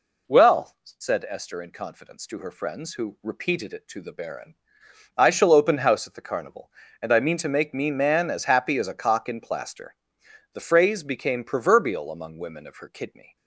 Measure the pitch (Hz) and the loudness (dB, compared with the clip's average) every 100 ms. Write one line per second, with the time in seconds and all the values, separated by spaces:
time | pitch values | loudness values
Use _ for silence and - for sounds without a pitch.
0 | _ _ _ - 233 113 - _ - _ | _ _ _ 8 8 6 -4 _ -20 _
1 | - 107 101 98 - 87 87 - 92 - | -4 -2 -2 -12 -10 -12 -12 -12 -14 -14
2 | - - - 101 90 - 87 78 98 - | -20 -20 -12 -10 -12 -8 -8 -8 -12 -8
3 | 110 - 107 104 - 175 98 87 _ 107 | -8 -8 -12 -8 -4 -4 -6 -14 _ -14
4 | 85 82 82 65 53 _ _ _ _ _ | -14 -12 -12 -12 -16 _ _ _ _ _
5 | _ - 143 175 185 151 147 143 131 107 | _ 2 4 6 8 8 6 2 2 2
6 | - - - 92 71 - - _ - _ | -2 -16 -10 -10 -10 -18 -20 _ -20 _
7 | 113 113 139 170 151 143 151 131 147 135 | 2 2 2 -4 -2 -2 -2 -4 -4 -2
8 | 143 156 175 92 - 127 - 135 95 - | 0 0 -2 -6 2 2 2 -4 -4 -4
9 | 117 110 - 113 - 78 62 - - _ | 0 0 -2 -10 -6 -8 -8 -16 -20 _
10 | _ _ _ - _ - - 170 185 214 | _ _ _ -20 _ -16 2 4 4 0
11 | 143 135 143 123 117 131 123 226 143 87 | -8 -6 -4 -4 -4 -2 4 4 2 -6
12 | 76 82 80 80 85 76 73 - 76 - | -8 -10 -12 -10 -12 -12 -16 -18 -20 -12
13 | 123 - - _ | -14 -14 -20 _